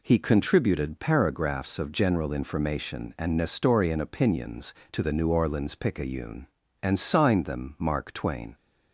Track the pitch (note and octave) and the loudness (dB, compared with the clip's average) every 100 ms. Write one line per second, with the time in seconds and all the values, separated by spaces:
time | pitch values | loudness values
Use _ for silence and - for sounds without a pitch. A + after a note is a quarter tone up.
0 | - A#2 - G#2 - F#3+ A2 D#2+ D2+ D#2 | 4 2 6 4 6 4 4 0 -2 -4
1 | - D#3 F2 C2+ D2+ C2+ - - D2+ D#2 | 0 2 2 0 -4 -4 -6 -6 -6 0
2 | F#2+ F2 D2+ D2 C2+ D2 D2+ D2+ - B1 | 2 2 0 -2 -4 -2 -2 -2 -6 -8
3 | A#1+ - E2 E2 E2 - C3+ A2+ F2 D#2+ | -10 -6 -2 0 0 0 2 4 2 0
4 | D2+ - B2+ D2+ A#1 A1+ - - - - | -4 0 2 2 -4 -10 -12 -16 -10 -4
5 | E2 D2+ E2 E2 D#2+ D2 C#2+ - G#2 E2+ | -2 0 2 2 2 -2 -6 -4 -6 -4
6 | C#2 C2 A#1 A1+ C2 _ _ _ G2 F#2+ | -6 -6 -8 -12 -16 _ _ _ -2 0
7 | - D#3+ D3 G2+ D#2 B1+ C2 - D#2+ D2 | 2 4 4 4 0 -6 -8 -4 -2 -2
8 | - - F2 B1+ A1+ - _ _ _ | -4 -4 -4 -4 -10 -16 _ _ _